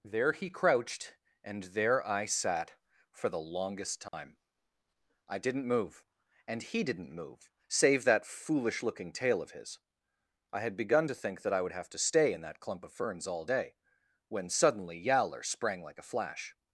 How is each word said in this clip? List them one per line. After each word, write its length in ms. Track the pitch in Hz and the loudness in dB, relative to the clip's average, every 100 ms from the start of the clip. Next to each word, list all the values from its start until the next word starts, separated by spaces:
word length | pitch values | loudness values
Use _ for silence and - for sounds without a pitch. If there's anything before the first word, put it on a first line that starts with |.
There 280 | 107 110 139 | -2 2 2
he 180 | 156 185 | 0 -8
crouched, 640 | - 180 127 117 - - - _ _ | 2 4 4 2 -10 -12 -18 _ _
and 200 | - 104 | -10 -8
there 420 | 92 101 110 131 | -4 0 4 2
I 200 | - 101 | 2 -2
sat 480 | 107 - 104 82 82 - _ _ _ | 0 0 0 0 -4 -12 _ _ _
for 180 | - 113 | -4 -2
the 120 | 87 | -2
longest 600 | 80 87 95 98 92 - | -4 -4 -4 -4 -8 -8
time. 380 | 101 80 71 _ _ _ _ _ _ _ _ _ - | -10 -10 -12 _ _ _ _ _ _ _ _ _ -8
I 120 | 98 | -2
didn't 280 | 131 131 123 | -2 -2 0
move, 380 | 123 92 - _ _ _ _ - | 0 0 -8 _ _ _ _ -8
and 160 | 113 | -8
he 200 | - 226 | -2 -2
didn't 300 | 202 - 71 | 0 -4 -6
move, 380 | 85 73 120 - _ _ | -10 -10 -12 -20 _ _
save 380 | - 147 135 | 4 6 6
that 200 | 123 107 | 6 4
foolish 560 | - - - 151 113 - | 4 -12 0 2 2 0
looking 300 | 117 - 87 | -4 -4 -10
tail 300 | - 127 101 | -2 2 2
of 100 | 76 | -2
his. 280 | - - - _ _ _ _ _ _ _ | -12 -14 -16 _ _ _ _ _ _ _
I 80 | 101 | -4
had 160 | 113 95 | -4 -4
begun 320 | 104 147 160 | 4 4 4
to 80 | |
think 260 | 123 104 90 | -4 -6 -2
that 120 | 104 | 0
I 80 | 95 | 2
would 100 | 90 | 0
have 160 | 87 - | -4 -10
to 80 | - | -4
stay 360 | - 160 143 | 2 4 4
in 80 | 85 | 2
that 180 | 80 - | -8 -10
clump 240 | - 90 | -8 -8
of 80 | - | -10
ferns 340 | - 113 87 92 | -6 -4 -4 -6
all 200 | 87 | -6
day 320 | 82 127 90 _ _ _ _ _ _ | 0 -2 -2 _ _ _ _ _ _
when 200 | 107 90 | -6 -2
suddenly 500 | - 160 110 87 85 | 4 4 4 -10 -4
Yowler 460 | 98 131 98 67 | 2 4 2 -4
sprang 400 | - - 113 92 | -8 -2 -2 -4
like 140 | 78 - | -10 -14
a 80 | - | -4
flash. 500 | 120 90 78 - - _ | -4 -4 -8 -14 -16 _